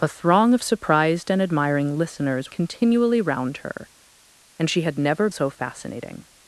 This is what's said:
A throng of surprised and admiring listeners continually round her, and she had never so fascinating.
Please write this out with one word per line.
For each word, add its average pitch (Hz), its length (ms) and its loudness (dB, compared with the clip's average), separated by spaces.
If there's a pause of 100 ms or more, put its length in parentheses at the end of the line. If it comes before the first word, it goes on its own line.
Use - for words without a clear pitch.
A 156 40 0
throng 208 480 4
of 240 80 -2
surprised 160 640 2
and 190 140 2
admiring 143 520 0
listeners 139 540 -2
continually 233 720 0
round 135 380 -2
her, - 320 -10 (680)
and 160 80 0
she 170 140 -2
had 151 160 -2
never 151 320 0
so 147 200 -2
fascinating. - 800 -10 (200)